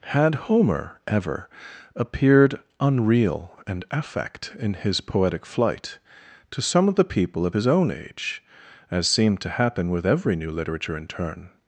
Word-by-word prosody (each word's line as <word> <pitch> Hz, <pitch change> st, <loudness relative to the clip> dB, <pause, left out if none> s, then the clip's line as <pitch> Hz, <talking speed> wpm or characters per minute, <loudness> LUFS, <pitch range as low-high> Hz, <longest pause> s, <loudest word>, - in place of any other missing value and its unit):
Had 150 Hz, +2 st, +2 dB
Homer, 220 Hz, +8 st, +1 dB
ever, 100 Hz, -7 st, -2 dB, 0.5 s
appeared 135 Hz, +3 st, +5 dB, 0.2 s
unreal 115 Hz, -9 st, +2 dB
and 90 Hz, -2 st, -7 dB
affect 145 Hz, +1 st, -6 dB
in 105 Hz, -3 st, -2 dB
his 95 Hz, 0 st, -1 dB
poetic 90 Hz, -5 st, -1 dB
flight, -, -, -2 dB, 0.5 s
to -, -, -6 dB
some 180 Hz, +3 st, +4 dB
of 195 Hz, -, -1 dB
the 190 Hz, -, +5 dB
people 90 Hz, -, -2 dB
of 90 Hz, -, -3 dB
his 105 Hz, +3 st, 0 dB
own 175 Hz, +3 st, +4 dB
age, -, -, -7 dB, 0.5 s
as 90 Hz, -1 st, 0 dB
seemed 105 Hz, +2 st, +4 dB
to -, -, -6 dB
happen 120 Hz, -8 st, -1 dB
with 90 Hz, +1 st, -2 dB
every 150 Hz, -, +2 dB
new 80 Hz, -1 st, -6 dB
literature 80 Hz, 0 st, -5 dB
in 80 Hz, -, -11 dB
turn? -, -, -8 dB
105 Hz, 155 wpm, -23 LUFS, 90-140 Hz, 0.5 s, appeared